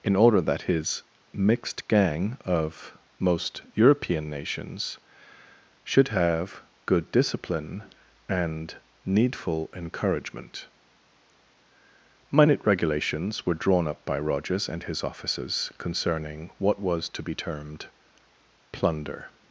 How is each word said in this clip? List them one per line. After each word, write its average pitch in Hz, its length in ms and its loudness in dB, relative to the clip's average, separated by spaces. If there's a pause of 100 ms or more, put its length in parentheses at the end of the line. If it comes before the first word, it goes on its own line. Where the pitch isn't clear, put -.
In 98 120 2
order 107 260 8
that 76 220 -2
his 80 400 -2 (280)
"mixed - 560 0
gang 101 560 2
of 80 540 -2 (220)
most 87 420 0 (120)
European 104 560 4
nations," 80 680 -8 (880)
should - 240 4
have 85 560 0 (240)
"good 85 240 2
discipline" 87 760 -2 (440)
and 82 480 -2 (280)
"needful 95 720 0
encouragement," 82 920 -4 (1600)
minute 147 340 6
regulations 85 840 0
were 87 80 0
drawn 87 340 2
up - 160 -8
by 73 140 -2
Rogers 76 500 -2
and 85 160 -6
his - 180 -6
officers - 760 -6
concerning 80 800 -4
what 98 200 0
was 87 300 -2
to - 140 -8
be 82 120 -6
termed 76 540 -10 (840)
plunder. 76 560 -2 (220)